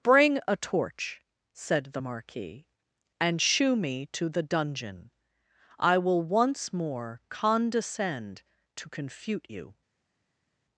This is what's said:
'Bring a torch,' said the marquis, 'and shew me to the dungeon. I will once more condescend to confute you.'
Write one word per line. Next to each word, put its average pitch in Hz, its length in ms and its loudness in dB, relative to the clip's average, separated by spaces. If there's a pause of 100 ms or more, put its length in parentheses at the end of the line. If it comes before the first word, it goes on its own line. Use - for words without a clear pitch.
'Bring 277 440 6
a 196 100 2
torch,' - 640 -4 (320)
said 139 400 -4
the 135 80 -4
marquis, 120 680 -10 (500)
'and 170 220 2
shew 269 340 4
me 139 380 -2
to 165 160 -2
the 165 140 0
dungeon. 127 680 -4 (680)
I 180 180 4
will 180 240 4
once 226 500 0
more 127 480 -4 (100)
condescend 214 1120 -2 (320)
to - 140 -14
confute 160 580 -8
you.' 95 280 -12 (1000)